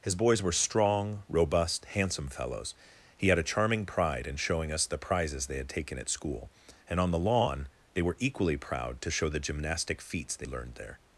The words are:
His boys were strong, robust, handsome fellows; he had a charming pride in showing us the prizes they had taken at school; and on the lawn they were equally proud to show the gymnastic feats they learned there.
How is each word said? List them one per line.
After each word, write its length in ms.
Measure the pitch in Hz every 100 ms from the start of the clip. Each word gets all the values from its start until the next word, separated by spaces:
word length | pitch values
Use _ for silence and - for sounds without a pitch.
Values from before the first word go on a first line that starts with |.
His 140 | 107
boys 260 | 90 117 113
were 100 | 95
strong, 720 | - - 110 104 104 104 104 -
robust, 560 | 82 80 87 85 -
handsome 420 | - 101 95 - 69
fellows; 460 | - 62 55 - - - - -
he 120 | - 95
had 100 | 85
a 60 |
charming 420 | 82 - 110 110
pride 400 | 95 - 82 64
in 100 | -
showing 360 | 69 - 82 78
us 160 | 78 -
the 100 | 76
prizes 480 | - 90 78 69
they 120 | - 67
had 120 | 65
taken 300 | - - 64
at 100 | 57
school; 420 | - 78 62 - - - - -
and 100 | 87
on 120 | 90
the 80 | 85
lawn 480 | 95 120 113 69 69 _ _
they 80 | 92
were 160 | 87 -
equally 380 | 135 - 90 69
proud 420 | - 67 62 64
to 100 | -
show 180 | - 80
the 100 | 76
gymnastic 600 | 71 73 76 82 - 80
feats 340 | - 85 71
they 120 | - 64
learned 280 | 62 60
there. 240 | 58 - - _